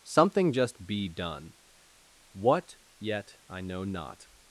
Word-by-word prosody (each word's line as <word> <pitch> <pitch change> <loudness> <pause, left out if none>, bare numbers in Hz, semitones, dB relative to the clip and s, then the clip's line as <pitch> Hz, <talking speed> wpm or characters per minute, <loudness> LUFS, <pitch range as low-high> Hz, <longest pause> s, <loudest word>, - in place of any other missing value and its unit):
Something 180 +2 +6
just 125 -7 0
be 100 0 -2
done. 80 -3 -7 0.8
What, - - +3 0.2
yet, 105 -1 -5
I 95 0 -9
know 95 0 -6
not." 95 -2 -8
100 Hz, 120 wpm, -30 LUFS, 90-125 Hz, 0.8 s, Something